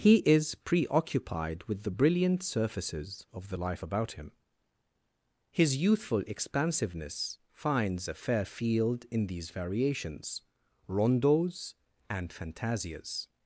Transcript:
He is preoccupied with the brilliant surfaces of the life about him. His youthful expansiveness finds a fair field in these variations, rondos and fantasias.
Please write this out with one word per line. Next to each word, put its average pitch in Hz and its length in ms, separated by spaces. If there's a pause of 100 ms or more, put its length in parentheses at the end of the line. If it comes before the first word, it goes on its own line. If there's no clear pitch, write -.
He 214 240
is 156 300
preoccupied 98 1080
with 104 180
the 104 80
brilliant 175 520
surfaces 95 920
of 95 160
the 90 80
life 90 280
about 101 300
him. - 180 (1200)
His 147 280
youthful 170 480
expansiveness 104 1120 (120)
finds 107 560
a 80 60
fair 110 320
field 113 680
in 110 160
these 87 220
variations, 98 920 (440)
rondos 127 840 (380)
and 92 180
fantasias. 85 1000 (160)